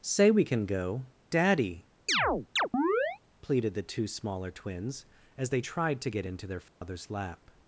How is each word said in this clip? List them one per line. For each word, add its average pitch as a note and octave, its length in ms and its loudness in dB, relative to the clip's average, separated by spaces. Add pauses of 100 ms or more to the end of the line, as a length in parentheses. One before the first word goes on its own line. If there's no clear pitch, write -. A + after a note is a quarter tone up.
"Say G3+ 300 6
we G#3+ 120 6
can A2+ 240 2
go, F#2+ 400 -2 (240)
Daddy!" D#3+ 560 2 (1600)
pleaded A2+ 320 2
the G2+ 100 -4
two A2 240 -4
smaller F#2 440 -6
twins, G2+ 540 -8 (320)
as C3 120 -4
they B2+ 120 0
tried D3+ 420 -2
to C3 80 -4
get G#2 180 -2
into F#2 220 -8
their F#2 120 -6
father's - 500 -12
lap. G2 420 -8 (160)